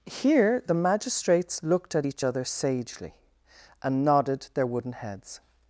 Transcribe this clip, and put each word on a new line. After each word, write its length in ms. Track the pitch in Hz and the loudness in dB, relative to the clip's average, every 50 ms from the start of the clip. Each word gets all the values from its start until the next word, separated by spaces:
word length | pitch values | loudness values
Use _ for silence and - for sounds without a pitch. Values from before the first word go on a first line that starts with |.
| _ | _
Here 580 | - - - - 269 320 285 202 208 240 - - | -14 -10 0 2 4 4 6 4 4 2 0 0
the 80 | - 170 | 0 0
magistrates 880 | 170 170 180 202 220 - 254 - - - - 175 175 175 - - - - | 2 2 2 0 0 -2 -4 -6 -4 2 2 2 2 2 -4 -8 -8 0
looked 320 | 156 175 175 - _ - | 0 0 0 0 _ -4
at 120 | 156 143 | -2 -2
each 200 | 143 135 - | -2 -4 -2
other 220 | - 127 123 131 127 | -4 -2 -2 -2 -6
sagely, 680 | - - - - 139 131 123 120 - - - 90 78 - _ _ _ _ _ _ _ - - - - - _ | -6 -6 -4 -2 -2 -2 -2 -4 -8 -12 -14 -14 -14 -16 _ _ _ _ _ _ _ -20 -20 -20 -20 -20 _
and 220 | - 135 135 131 139 | -2 0 0 2 4
nodded 440 | 151 143 143 135 139 135 135 - - _ | 6 4 4 4 2 -2 -4 -6 -8 _
their 120 | 143 131 | -2 -2
wooden 280 | 123 120 120 120 123 120 | 0 -2 -4 -6 -6 -10
heads. 460 | - 123 107 98 98 - - - - _ _ _ _ _ | -10 -10 -10 -10 -12 -14 -18 -20 -20 _ _ _ _ _